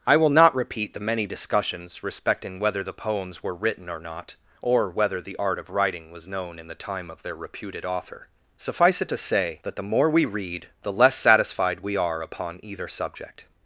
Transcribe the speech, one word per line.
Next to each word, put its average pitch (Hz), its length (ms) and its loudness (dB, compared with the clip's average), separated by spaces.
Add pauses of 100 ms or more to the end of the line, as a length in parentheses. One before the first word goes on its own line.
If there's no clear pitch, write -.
I 135 100 8
will 156 140 6
not 160 240 8
repeat 117 400 -4
the - 40 -6
many 110 280 -2
discussions 90 720 -4
respecting 98 580 -4
whether 101 240 0
the 92 100 -6
poems 95 500 -6
were 95 100 -4
written 92 340 -4
or 85 120 -8
not, 82 360 -12 (240)
or 120 300 2
whether 95 320 0
the 92 140 -12
art 95 240 -2
of 85 100 -14
writing 92 400 -2
was 85 180 -14
known 92 300 -8
in 82 80 -14
the 82 100 -12
time 92 360 -8
of 82 100 -16
their 87 140 -8
reputed 85 500 -10
author. 92 420 -6 (300)
Suffice 175 460 2
it 170 60 -4
to 123 80 -2
say, 90 440 0
that - 140 -6
the 95 80 -6
more 117 260 2
we 160 160 4
read, 95 440 -6 (120)
the 101 120 -4
less 123 220 6
satisfied 98 680 4
we 98 140 -2
are 85 280 0
upon 87 400 -8
either 92 240 -8
subject. - 580 -8 (200)